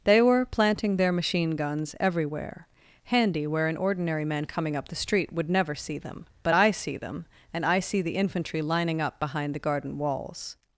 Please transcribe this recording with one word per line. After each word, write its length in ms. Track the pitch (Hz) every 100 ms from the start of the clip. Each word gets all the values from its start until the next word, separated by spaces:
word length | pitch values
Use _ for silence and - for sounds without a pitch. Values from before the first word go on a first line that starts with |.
They 180 | - 214
were 240 | 240 247
planting 520 | 254 - 214 214 214 190
their 140 | 185
machine 400 | 175 165 175 165
guns 440 | 156 147 151 156 -
everywhere 680 | 190 170 147 147 - - - _ _ _
handy 400 | - 240 220 160
where 220 | 151 156 160
an 80 |
ordinary 480 | 160 190 185 170 156
man 220 | 151 147
coming 280 | 151 - 156
up 140 | 147 -
the 80 |
street 380 | 165 - 208 156
would 160 | 165 156
never 260 | 185 156
see 220 | 143 - 147
them, 280 | - - - _
but 120 | 165
I 180 | 170 214
see 280 | 196 - -
them, 260 | 92 156 165 - _
and 100 | 170
I 140 | 156 185
see 240 | - 196
the 140 | 165 185
infantry 440 | 196 175 - 160
lining 400 | 151 170 170 160
up 180 | 143 -
behind 360 | 143 151 147
the 40 | 147
garden 380 | 151 143 139 143
walls. 600 | 147 131 - - - - _